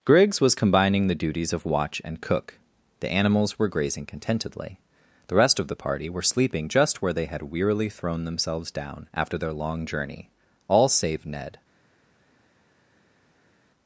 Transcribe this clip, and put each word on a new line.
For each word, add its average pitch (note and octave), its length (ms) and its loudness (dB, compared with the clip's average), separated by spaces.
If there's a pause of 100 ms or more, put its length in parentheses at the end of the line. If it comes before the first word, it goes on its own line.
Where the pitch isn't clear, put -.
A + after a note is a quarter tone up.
Griggs F#3+ 380 6
was C3 140 4
combining G2 500 4
the F#2 100 2
duties D#2+ 380 -2
of E2 100 -4
watch D2 400 -2
and E2 180 -10
cook; - 340 -2 (460)
the A#1+ 100 -4
animals G#2 480 2
were A2 80 2
grazing D2 400 -4
contentedly; F#2 720 -6 (480)
the - 80 -6
rest A2+ 240 6
of E2+ 80 -4
the - 80 -4
party C#2+ 340 -4
were F2 140 -6
sleeping G#2 440 0
just - 360 0
where F2+ 100 0
they E2 120 0
had D2 260 -8
wearily G#2 360 0
thrown E2+ 380 -4
themselves E2 460 -4
down D2 420 -10
after D#2+ 240 -4
their D#2+ 160 -4
long D#2 320 -4
journey C#2+ 460 -8 (360)
all A#2 220 6
save D#2+ 340 0
Ned. C#2+ 360 -10 (2250)